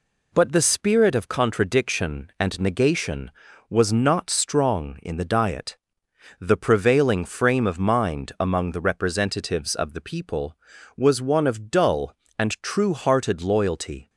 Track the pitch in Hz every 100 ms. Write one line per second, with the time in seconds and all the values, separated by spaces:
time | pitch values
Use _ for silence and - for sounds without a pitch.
0 | _ _ _ - 175 165 - - 208 226
1 | 214 127 - - 120 - 95 131 127 -
2 | 85 71 71 _ 95 - 95 90 135 170
3 | - 71 67 _ - - _ 107 107 113
4 | 135 175 - - - 147 135 95 71 67
5 | - 82 85 110 110 69 - - _ _
6 | _ _ - _ 90 104 - 110 107 135
7 | 135 92 85 - 123 127 107 82 95 120
8 | 104 73 67 - 92 90 90 85 90 87
9 | 92 87 101 104 - 85 73 - 78 80
10 | - 170 175 80 71 _ _ - - -
11 | 135 127 131 156 147 110 107 180 151 76
12 | 69 _ _ - 110 - - - 208 151
13 | - 135 117 87 90 104 98 80 - 67
14 | -